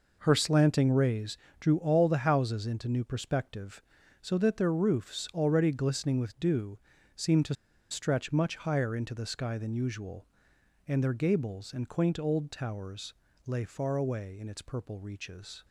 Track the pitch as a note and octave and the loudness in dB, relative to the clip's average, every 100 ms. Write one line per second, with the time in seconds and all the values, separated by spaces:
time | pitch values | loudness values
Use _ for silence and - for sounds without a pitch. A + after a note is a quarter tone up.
0 | _ _ - C#3+ - D3+ D3+ C#3+ C3+ C3 | _ _ 2 4 4 6 6 6 4 4
1 | C3 A2 G#2+ - - _ D#3+ D#3 D#3+ D#3+ | 2 0 -6 -12 -18 _ 2 2 4 4
2 | E3+ D#3 D3 C#3+ A#2+ A2+ A2 A#2 A#2+ B2 | 4 4 4 2 2 -2 -2 -4 -2 -2
3 | A#2 B2 - C#3 - G#2+ G2 - _ _ | -2 -6 -2 -2 -2 -12 -12 -16 _ _
4 | _ _ - F#3 A3 G#3+ F3+ D#3+ G#3 C3 | _ _ -4 2 2 2 0 2 2 2
5 | - - - F3 D3+ D#3+ E3 C3+ C3+ C#3 | -2 -12 -8 0 2 4 4 2 -2 0
6 | C#3+ B2+ A#2 - F3 C#3 G2+ G2+ _ _ | 0 0 -2 -2 0 0 -2 -12 _ _
7 | _ - - D#3+ D3 C#3+ _ _ _ - | _ -6 4 4 4 -4 _ _ _ -6
8 | - C3 - D3 E3 - E3 D3 A#2+ A#2 | 0 0 0 0 0 -2 -2 0 0 -2
9 | A#2 A2+ A2+ - A#2+ A2+ A2 A#2 B2+ G#2 | -4 -6 -8 -6 -4 -4 -4 -2 -2 -4
10 | F#2+ F2 - _ _ _ _ _ - C#3 | -10 -12 -16 _ _ _ _ _ -4 0
11 | C3 A#2+ D#3+ G3 A2+ G2 - C3 A#2+ - | 0 0 2 2 0 -8 -10 -8 -6 0
12 | E3+ D#3+ D3+ D#3 D3 - A#2+ G#2 F#2+ G2+ | 0 0 0 -2 -2 -6 -6 -6 -10 -12
13 | - _ _ _ B2 B2 A2+ - C3+ C#3 | -14 _ _ _ -6 -4 -4 -4 -2 -2
14 | C3+ A#2 G2 G2 G#2+ G2+ - B2+ - G#2 | -2 -4 -6 -10 -12 -12 -8 -10 -8 -10
15 | G2+ G2+ - F2+ G#2 - _ | -10 -12 -14 -16 -16 -18 _